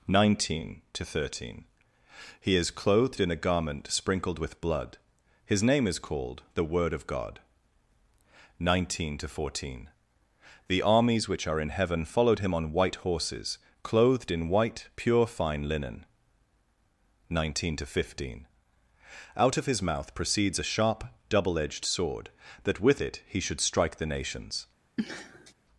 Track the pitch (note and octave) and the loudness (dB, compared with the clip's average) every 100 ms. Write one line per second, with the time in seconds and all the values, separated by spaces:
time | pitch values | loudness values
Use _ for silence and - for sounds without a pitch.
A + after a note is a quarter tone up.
0 | - G2 G#2 G#2 - D#2+ G1+ - _ - | 4 6 6 4 0 -4 -6 -14 _ -12
1 | - D#2+ C#2+ - A#1+ - - _ _ _ | -6 -4 -4 -8 -12 -16 -20 _ _ _
2 | _ - - - - F2+ E2 - G#2 G#2 | _ -20 -20 -6 2 2 2 0 4 4
3 | C3 - F2+ E2 F#2+ F2 D#2 C#2+ - - | 4 0 -2 0 0 0 -2 -8 -6 -4
4 | - F#2 F#2+ E2 D#2 - E2+ D2+ B1 - | -2 -2 -2 -4 -8 -4 -2 -2 -4 -16
5 | _ _ _ _ - G#2 A#2 C#3+ G#2+ E2 | _ _ _ _ -2 2 4 4 2 -2
6 | - D2+ B1 C2 _ - D#2+ F2 E2+ D2+ | -6 -6 -6 -10 _ -4 0 0 0 -2
7 | - C#2 G#1+ G#1+ _ _ _ _ _ _ | -6 -6 -6 -12 _ _ _ _ _ _
8 | _ _ _ - - _ F2 F2+ F2+ - | _ _ _ -20 -20 _ 2 2 0 -4
9 | D#2+ D2 D#2 - D2 - C#2+ B1+ - _ | -6 -6 -10 -6 -6 -6 -10 -12 -18 _
10 | _ _ _ _ - - - F#2 - A2+ | _ _ _ _ -20 -20 -2 2 6 6
11 | A#2+ A2+ G2+ F2 F2 D#2 D2+ G2+ F2+ E2+ | 6 2 0 -2 0 -2 -2 0 0 0
12 | D#2+ - A#2+ G2+ G2 E2+ D#2+ D#2+ F#2 - | 0 2 4 4 2 -2 0 2 0 0
13 | F#2 E2+ - A#1 - - _ _ - A2 | -4 -2 -4 -6 -10 -10 _ _ 0 4
14 | A#2+ B2+ - E2+ E2 G2 A2+ - - - | 6 4 -2 -4 2 2 0 -4 -16 -4
15 | A#2 A#2 A2+ - D#2+ D2 D2 D#2 C2 A1 | 2 4 2 0 -2 -2 -2 -4 -4 -10
16 | - _ _ _ _ _ _ _ _ _ | -18 _ _ _ _ _ _ _ _ _
17 | _ _ _ E2 D#2 C#2+ F2 D2+ - F#2 | _ _ _ -2 0 -2 -4 -4 -2 -2
18 | D#2+ - C2+ G#1+ - _ _ _ _ _ | -2 -6 -10 -10 -20 _ _ _ _ _
19 | - - - - B2 C#3+ D3 A#2+ F2+ D2 | -20 -20 -14 2 2 2 -2 -2 0 -2
20 | C#2+ - F2 - G2+ E2+ - - A2 G#2+ | -6 -6 -2 2 0 0 -4 2 2 0
21 | - - _ G#2 F#2 E2 D2 - - - | -8 -16 _ 2 2 0 -2 -4 -4 -2
22 | E2 A1+ - _ - - - - A2 C#3+ | -2 -4 -12 _ -20 -6 -4 2 4 4
23 | D2+ - _ F#2+ - D#2+ - - E2 - | 0 -6 _ -4 -4 -2 0 2 0 -2
24 | D#2 C#2 C2+ B1 G#1+ - - _ _ - | -4 -4 -6 -8 -10 -12 -12 _ _ -6
25 | A3 - - - - _ _ | -6 -10 -14 -20 -20 _ _